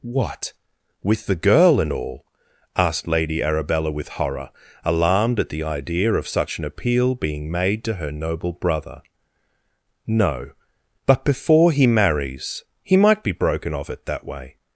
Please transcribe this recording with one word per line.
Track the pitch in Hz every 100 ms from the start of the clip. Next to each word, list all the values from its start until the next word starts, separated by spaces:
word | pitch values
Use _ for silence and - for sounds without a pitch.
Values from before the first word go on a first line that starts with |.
"What! | 120 127 95 - - _ _ _ _ _
with | 95 110 -
the |
girl | 87 98 120 180 120
and | 78
all?" | 67 64 65 _ _ _ _ _
asked | - 87 82 -
Lady | 82 80 78
Arabella | 69 78 76 80 80
with | 76 71
horror, | - 73 67 69 _ - _
alarmed | 82 82 85 95 117 113
at | -
the | 76
idea | 78 73 69 85 110
of | 90 -
such | 92 78 -
an |
appeal | 76 - 123 120 127
being | 127 78 76 76
made | 87 92 110
to | 113
her | 92 76
noble | 76 80 80 90
brother. | 80 87 78 - 64 _ _ _ _ _ _ _ _ _ _ -
"No; | 110 90 64 65 _ _ _ _ _
but | - 131
before | - 135 - 160 170
he | 143
marries. | 127 113 95 76 67 67 - - _ _
He | - 185
might | 208 214
be | -
broken | 87 82 76 -
of | 73 71
it | 64 -
that | 73
way." | 71 69 65 _ _